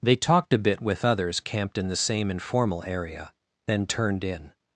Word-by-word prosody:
They 125 +2 +7
talked 175 +6 +3
a 125 - +7
bit 105 -2 +1
with 105 0 -2
others 95 -8 +2
camped 105 -1 -5
in 95 -2 -1
the 90 - -3
same 105 +1 +1
informal 95 -1 -1
area, 85 -3 -7 0.3
then 105 -2 +1
turned 100 -3 -1
in. 85 -7 -6
100 Hz, 190 wpm, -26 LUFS, 90-115 Hz, 0.3 s, They